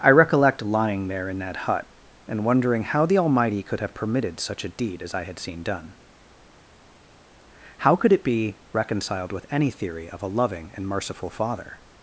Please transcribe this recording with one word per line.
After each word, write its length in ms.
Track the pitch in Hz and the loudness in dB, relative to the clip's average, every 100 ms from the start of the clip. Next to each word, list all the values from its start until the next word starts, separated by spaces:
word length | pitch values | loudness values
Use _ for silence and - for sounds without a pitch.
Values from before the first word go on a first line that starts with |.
I 60 | 139 | 8
recollect 540 | 139 160 147 139 127 | 8 8 6 4 2
lying 460 | 104 110 110 98 95 | -2 0 0 -2 -4
there 200 | 95 92 | -4 -6
in 80 | 95 | -6
that 280 | 92 87 - | -8 -6 -2
hut 180 | 95 - - - - - | -4 -4 -20 -20 -20 -8
and 160 | 110 | -2
wondering 400 | 110 127 123 117 | 2 2 2 0
how 220 | 110 147 | 0 0
the 140 | 165 196 | 2 2
Almighty 420 | 165 127 117 104 | 4 4 2 0
could 200 | - 107 | -4 -4
have 120 | 104 | -4
permitted 460 | - 110 123 107 82 | -4 -2 -2 -2 -6
such 260 | - 98 | -8 -6
a 40 | 95 | -8
deed 340 | 90 113 85 | -6 -6 -6
as 100 | 87 | -8
I 120 | 95 | -8
had 120 | 87 85 | -8 -10
seen 240 | - 82 | -10 -8
done. 320 | 85 92 80 - - - - - - - - - - - - - - - - - - - | -6 -6 -8 -20 -20 -20 -20 -20 -20 -20 -20 -20 -20 -20 -20 -20 -20 -20 -20 -20 -20 0
How 180 | 135 180 | 2 4
could 160 | 226 | 6
it 120 | 190 | 4
be 340 | 135 113 110 - - | 4 0 -2 -6 -4
reconciled 600 | 117 110 104 - 95 92 | -4 -2 -4 -4 -6 -6
with 140 | 95 - | -8 -4
any 180 | 143 143 | 0 0
theory 400 | - 92 82 82 | 0 -8 -8 -12
of 140 | 90 | -8
a 40 | 98 | -4
loving 440 | 107 123 87 82 - | 0 0 -2 -10 -8
and 120 | 95 | -4
merciful 420 | 98 - - 87 | -4 -6 -8 -10
Father? 540 | - 110 113 - - - - | -4 -4 -4 -10 -20 -20 -20